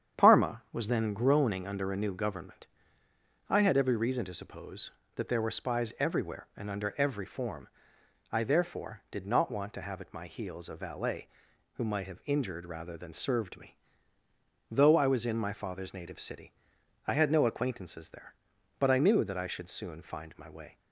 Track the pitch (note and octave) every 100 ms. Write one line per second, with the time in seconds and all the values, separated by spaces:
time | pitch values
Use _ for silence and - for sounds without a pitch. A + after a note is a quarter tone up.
0 | _ - G3+ F#3+ E2+ A#2+ _ C3+ G#2+ A#2
1 | A2 G2+ B2+ D3+ B2+ F#2 F#2 G2+ F#2+ G2
2 | G#2 F#2 G#2 F#2+ E2+ - - _ _ _
3 | _ _ _ _ _ G#3 G3+ C3+ C3 A2+
4 | A#2 B2+ F#2 F2+ F#2 E2 E2 F#2+ - _
5 | _ - - A#2+ A2 - B2+ A#2+ A#2 -
6 | D3 F3 F2 - - - G#2 G2+ G#2 -
7 | C#3+ G#2 F#2+ - A#2+ D2+ B1+ _ _ _
8 | _ _ _ A2+ A2+ D#3 E3+ - E2+ F#2+
9 | _ G#2 F#2+ B2 E3 G#2+ G2+ - F#2+ F#2+
10 | F#2 E2+ F2 - G2+ E2 E2+ E2+ F2+ D#2
11 | A#2+ G2 - _ _ _ _ - A2+ G#2
12 | F#2 F2+ - D3 G#2 E2+ F2 E2 E2+ E2
13 | E2+ - - B2 G2+ - - _ _ _
14 | _ _ _ _ _ _ _ A2+ D3 D#3+
15 | C3+ B2+ A#2 A2+ G2+ G2 F#2+ F#2 F#2+ F#2+
16 | F2 F2 - - D#2+ _ _ _ _ _
17 | - B2 D3+ D#3 A#2+ - B2+ A#2+ F2+ -
18 | D#2+ - - _ _ _ _ _ C3+ C3
19 | E3 A3 G2+ F#2 F2+ - E2+ - F#2+ D#2+
20 | - D#2 D#2+ D#2 D#2 D#2+ D#2 _ _